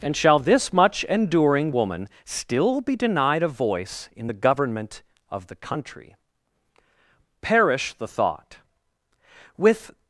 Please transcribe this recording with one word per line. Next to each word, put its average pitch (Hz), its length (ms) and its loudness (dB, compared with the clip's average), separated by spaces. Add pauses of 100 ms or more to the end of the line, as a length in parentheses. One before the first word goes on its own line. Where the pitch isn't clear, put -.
And 147 160 -4
shall 151 220 6
this 175 340 2
much 180 300 4
enduring 156 680 2
woman 95 360 -2 (160)
still 208 560 -2
be 262 160 -4
denied 165 480 0
a 170 40 -2
voice 104 680 -4
in 113 140 -10
the 107 120 -8
government 127 640 -2 (280)
of 95 180 -10
the 92 80 -18
country? - 600 -12 (1300)
Perish 196 520 0
the 113 140 -10
thought. - 500 -4 (1000)
With 214 400 0 (140)